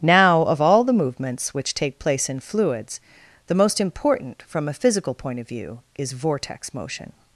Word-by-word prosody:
Now, 175 0 +7
of 160 -1 +1
all 200 +10 +7
the 260 +1 +1
movements 130 - -2
which 135 -1 -3
take 145 -4 -3
place 140 -4 0
in 135 -2 -7
fluids, 130 - -3 0.5
the 170 - -2
most 205 +2 +4
important 200 - -2
from 155 -3 -4
a 150 - -4
physical 195 - +1
point 125 -1 -8
of 115 - -12
view 115 -1 -11 0.2
is 135 -2 -6
vortex 140 +2 -5
motion. - - -10
150 Hz, 180 wpm, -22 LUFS, 130-190 Hz, 0.5 s, Now